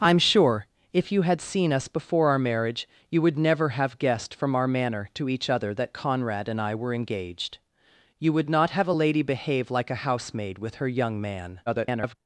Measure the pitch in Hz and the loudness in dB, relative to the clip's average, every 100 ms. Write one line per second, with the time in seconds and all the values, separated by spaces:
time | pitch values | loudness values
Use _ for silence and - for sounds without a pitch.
0 | 165 175 - 214 143 107 - _ _ 180 | 6 6 6 6 6 2 -4 _ _ -2
1 | - 202 170 175 - 196 170 135 - 160 | 2 0 2 0 0 0 2 0 -2 -8
2 | - 170 151 135 127 113 113 120 - _ | 0 2 4 4 2 0 -2 -4 -10 _
3 | _ 165 165 147 156 156 156 120 135 - | _ 2 2 2 2 2 0 0 -2 0
4 | 135 113 - - 139 127 131 127 123 107 | 0 0 -4 -4 0 0 0 0 0 -4
5 | 101 - 139 127 - 123 104 104 123 - | -8 -6 -4 -2 -2 -2 -2 -4 -6 -4
6 | 147 131 120 101 104 110 107 110 123 120 | -2 0 -2 -4 -4 -4 -4 -4 -4 -4
7 | 113 104 90 87 - - _ _ _ _ | -4 -6 -6 -8 -10 -10 _ _ _ _
8 | _ _ 160 156 156 156 165 175 185 165 | _ _ 0 0 2 2 2 0 0 2
9 | 156 151 143 131 - 131 120 123 123 123 | 2 2 0 -2 0 -2 0 -2 -2 -4
10 | 143 123 - 117 104 95 110 - 131 123 | -2 -2 -4 -8 -8 -8 -10 -4 -4 -2
11 | 117 107 104 95 90 92 - 117 113 120 | -2 -2 -6 -8 -10 -8 -4 -2 -2 -2
12 | 110 - | -4 -8